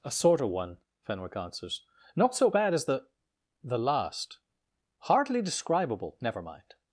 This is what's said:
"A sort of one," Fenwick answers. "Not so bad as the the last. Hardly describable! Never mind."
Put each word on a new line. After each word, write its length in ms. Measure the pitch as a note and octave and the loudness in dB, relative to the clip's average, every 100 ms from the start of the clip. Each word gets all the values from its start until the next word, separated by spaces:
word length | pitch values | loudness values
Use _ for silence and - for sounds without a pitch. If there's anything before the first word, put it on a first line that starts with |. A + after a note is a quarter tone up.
"A 60 | C3 | -4
sort 320 | - F3 E3 | 4 4 6
of 80 | A#2+ | 2
one," 300 | F2+ F2+ F2 _ _ | -2 -4 -10 _ _
Fenwick 320 | - G2 F#2 | -6 -6 -6
answers. 500 | G2+ F2 - F2 - _ _ - | -8 -8 -10 -10 -12 _ _ -8
"Not 180 | - B3 | 2 2
so 160 | - B3 | 4 2
bad 240 | G3+ G#3 | 4 2
as 140 | E3 | 0
the 240 | - C3+ - _ _ _ _ _ | 0 -2 -4 _ _ _ _ _
the 180 | B2 A#2+ | -6 -2
last. 600 | B2+ C#3+ E2+ - - - _ _ _ _ _ _ | 0 0 -2 -8 -12 -16 _ _ _ _ _ _
Hardly 420 | - A3+ C#4 B3 | 2 4 4 0
describable! 760 | F#3+ - - E3+ E3 G#2 E2+ _ | -2 -6 0 0 2 -4 -6 _
Never 200 | A#2+ G2+ | -6 -4
mind." 340 | E2 C#2+ _ - _ | -10 -16 _ -20 _